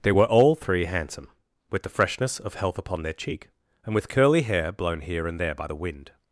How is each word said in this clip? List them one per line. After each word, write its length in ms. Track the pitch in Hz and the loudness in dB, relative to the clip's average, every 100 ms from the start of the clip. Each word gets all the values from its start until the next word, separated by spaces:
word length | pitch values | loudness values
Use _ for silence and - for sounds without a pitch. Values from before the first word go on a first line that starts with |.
They 80 | 101 | 4
were 160 | 98 110 | 4 6
all 300 | 113 139 156 | 6 6 4
three 300 | - 90 85 | 0 -2 0
handsome, 420 | 90 76 - - _ _ _ _ | -4 -6 -12 -16 _ _ _ _
with 140 | 95 | -8
the 60 | - | -4
freshness 500 | - 175 - 131 - | 0 0 0 -4 -4
of 140 | 101 | -10
health 240 | - 95 92 | -4 -4 -4
upon 240 | - 90 | -8 -6
their 120 | 80 | -6
cheek, 360 | - - - - _ _ _ - | -8 -8 -10 -12 _ _ _ -4
and 80 | |
with 140 | 107 - | -4 0
curly 340 | 135 139 160 | 2 4 4
hair 300 | 117 92 80 | 2 0 -2
blown 300 | - 87 82 | -4 -4 -4
here 260 | 73 85 82 | -4 -4 -4
and 120 | 85 | -4
there 140 | 85 | -4
by 140 | 76 76 | -4 -8
the 80 | |
wind. 380 | 76 87 71 67 _ _ | -8 -8 -10 -18 _ _